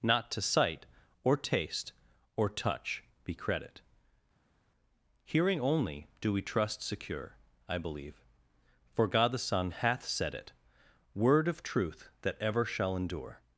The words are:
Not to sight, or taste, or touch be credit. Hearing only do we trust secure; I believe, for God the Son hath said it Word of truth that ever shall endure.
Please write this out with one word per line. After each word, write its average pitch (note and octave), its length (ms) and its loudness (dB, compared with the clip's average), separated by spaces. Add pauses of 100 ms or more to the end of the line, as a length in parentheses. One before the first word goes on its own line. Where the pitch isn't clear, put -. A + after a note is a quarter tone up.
Not A2+ 280 2
to G#2+ 100 -4
sight, G2 460 0 (360)
or D#3+ 140 4
taste, - 560 -4 (420)
or G#2+ 140 2
touch - 540 -4 (200)
be E2 120 -6
credit. - 460 -4 (1400)
Hearing F3 380 0
only A#2+ 460 0 (120)
do G#2+ 140 2
we G2 80 2
trust - 400 -2
secure; - 560 -8 (320)
I F2+ 80 -2
believe, D2 480 -8 (680)
for A2 160 4
God A#2 240 4
the B2+ 60 -2
Son F#2 340 0
hath B2 340 -2
said D2+ 300 -4
it - 160 -12 (640)
Word C#3+ 320 4
of E3 160 -4
truth - 460 -2 (140)
that - 180 -2
ever A2 240 0
shall F#2+ 280 0
endure. E2 480 -4 (160)